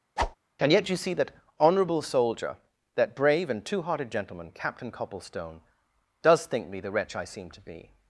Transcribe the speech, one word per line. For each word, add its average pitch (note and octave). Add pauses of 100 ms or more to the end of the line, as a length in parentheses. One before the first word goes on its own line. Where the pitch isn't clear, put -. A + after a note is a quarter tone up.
(600)
And C#3+
yet F#3
you F#3
see F3
that C3+ (260)
honourable E3+
soldier, A2+ (380)
that A2
brave D3
and G#2+
two G3
hearted D3
gentleman, F#2
Captain A#2+
Copplestone, E2+ (640)
does D#3+
think G#2+
me F#2+
the G2
wretch G2+
I F2+
seem F2+
to -
be. F2 (180)